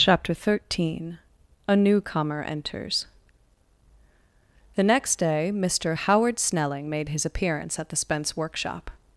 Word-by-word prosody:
CHAPTER 175 Hz, -2 st, +5 dB
thirteen 170 Hz, -4 st, -2 dB, 0.5 s
A 200 Hz, -, +5 dB
NEWCOMER 175 Hz, -7 st, +2 dB
ENTERS 150 Hz, -1 st, -3 dB, 1.7 s
The 195 Hz, -, +2 dB
next 230 Hz, +7 st, +4 dB
day 160 Hz, +1 st, +1 dB
Mister 180 Hz, -4 st, 0 dB
Howard 215 Hz, +8 st, +3 dB
Snelling 145 Hz, -3 st, 0 dB
made 150 Hz, -1 st, -4 dB
his 155 Hz, +1 st, -1 dB
appearance 160 Hz, -2 st, -3 dB
at 160 Hz, -, -9 dB
the 165 Hz, -, -9 dB
Spence 150 Hz, -2 st, -1 dB
workshop. 160 Hz, 0 st, -5 dB
165 Hz, 120 wpm, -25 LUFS, 150-195 Hz, 1.7 s, CHAPTER